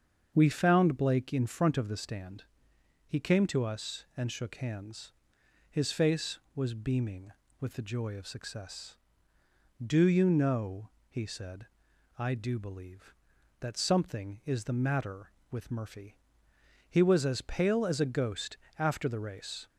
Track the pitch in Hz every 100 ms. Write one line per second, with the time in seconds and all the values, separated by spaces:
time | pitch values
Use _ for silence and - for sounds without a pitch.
0 | _ _ _ 156 156 - 180 180 180 131
1 | 135 131 127 139 117 - 170 139 107 107
2 | - 104 92 98 _ _ _ _ _ _
3 | _ 147 - 185 196 139 113 110 - -
4 | - - 120 - 117 - 123 104 104 110
5 | - _ _ _ _ _ _ - 143 -
6 | 156 160 - - _ 139 127 113 113 127
7 | 113 92 98 - _ _ 131 - 104 120
8 | 113 101 92 113 - 110 95 - - -
9 | _ _ _ _ _ _ _ _ 117 151
10 | 180 180 185 160 139 123 101 98 110 _
11 | _ 127 107 - 92 95 110 _ _ _
12 | _ - 120 127 120 120 101 95 92 95
13 | - _ _ _ _ _ 120 - - 185
14 | - 107 98 101 - 127 107 120 135 139
15 | 110 95 101 _ _ 120 - 113 110 107
16 | 101 _ _ _ _ _ _ _ _ 170
17 | 180 180 135 127 - - 185 226 208 143
18 | 139 135 120 98 - - - - 156 -
19 | 139 117 107 98 - - -